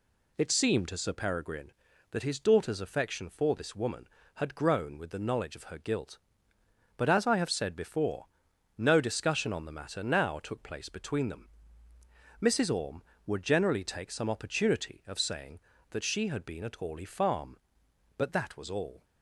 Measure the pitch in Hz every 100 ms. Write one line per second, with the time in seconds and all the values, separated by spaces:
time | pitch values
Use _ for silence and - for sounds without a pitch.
0 | _ _ _ - 156 - 262 143 87 92
1 | - - 104 87 78 78 69 _ _ _
2 | _ - 131 139 - 220 147 98 95 143
3 | 123 - - - 151 135 87 98 123 -
4 | - _ - - 143 - 156 131 76 73
5 | 82 95 107 123 82 85 - 80 107 107
6 | - - _ _ _ _ _ _ _ -
7 | 123 190 240 208 170 - 95 82 85 156
8 | 143 71 - _ _ _ _ - 120 160
9 | 120 - 160 151 - 90 78 78 73 -
10 | 107 175 123 76 - - - 73 - -
11 | - 147 123 87 - - - - - -
12 | - - - - 233 - 208 101 73 85
13 | - _ - 101 95 156 196 113 92 -
14 | 95 - 110 107 - - 214 147 - -
15 | - 95 - 80 67 76 _ _ _ 113
16 | - 202 214 123 85 80 113 - 85 78
17 | 98 - 190 101 65 - _ _ _ _
18 | _ - 135 185 - - 139 101 76 64
19 | _ _